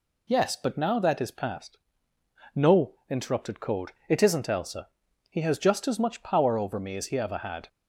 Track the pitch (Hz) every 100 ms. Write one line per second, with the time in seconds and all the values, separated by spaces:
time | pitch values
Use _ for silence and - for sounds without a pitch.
0 | _ _ _ 247 - - - - 160 233
1 | 180 143 123 - 131 87 - _ _ _
2 | _ _ _ _ - 139 147 190 139 _
3 | _ 131 - 127 - 107 - 101 90 _
4 | _ 160 208 165 123 98 85 87 - _
5 | _ _ _ 170 160 139 185 202 - 220
6 | 226 - - 175 131 113 98 104 95 98
7 | - 131 107 95 98 82 - _